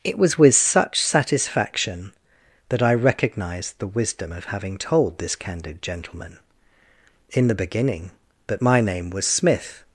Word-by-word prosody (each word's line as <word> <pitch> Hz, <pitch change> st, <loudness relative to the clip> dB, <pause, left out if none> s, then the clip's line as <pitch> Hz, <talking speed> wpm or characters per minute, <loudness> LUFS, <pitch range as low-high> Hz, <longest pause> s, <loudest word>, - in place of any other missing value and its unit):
It -, -, -4 dB
was 180 Hz, -5 st, +3 dB
with 145 Hz, -6 st, +9 dB
such -, -, +4 dB
satisfaction 90 Hz, +2 st, 0 dB, 0.6 s
that 125 Hz, -1 st, -2 dB
I 120 Hz, -1 st, +4 dB
recognized 105 Hz, -7 st, -1 dB
the 100 Hz, -, -7 dB
wisdom 105 Hz, -5 st, -4 dB
of 90 Hz, +3 st, -12 dB
having 95 Hz, -1 st, -8 dB
told 150 Hz, -, 0 dB
this -, -, -4 dB
candid 85 Hz, -2 st, -12 dB
gentleman, 85 Hz, -1 st, -11 dB, 0.9 s
in 125 Hz, -1 st, +2 dB
the 115 Hz, -, +1 dB
beginning, 95 Hz, -1 st, -4 dB, 0.4 s
that -, -, -5 dB
my 125 Hz, 0 st, +4 dB
name 90 Hz, -5 st, -3 dB
was 95 Hz, 0 st, -3 dB
Smith. -, -, +1 dB
95 Hz, 145 wpm, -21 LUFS, 90-120 Hz, 0.9 s, with